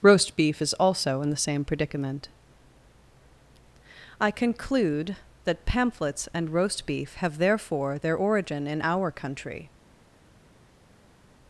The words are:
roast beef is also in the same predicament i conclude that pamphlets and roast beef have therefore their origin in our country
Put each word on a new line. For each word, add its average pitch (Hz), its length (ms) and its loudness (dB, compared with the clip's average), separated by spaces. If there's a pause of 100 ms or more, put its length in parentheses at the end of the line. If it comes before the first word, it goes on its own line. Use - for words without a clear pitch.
roast 202 320 8
beef 151 280 2
is 147 120 -2
also 170 460 2
in 147 100 0
the 147 160 -2
same 143 200 -2
predicament 143 640 -4 (1900)
i 208 140 2
conclude 202 880 0 (260)
that 170 220 -2
pamphlets 220 680 -2
and 165 200 -2
roast 190 320 0
beef 139 300 -6
have 156 220 -4
therefore 156 600 0
their 160 180 0
origin 180 540 -2
in 151 140 -4
our 175 300 0
country - 600 -10 (1800)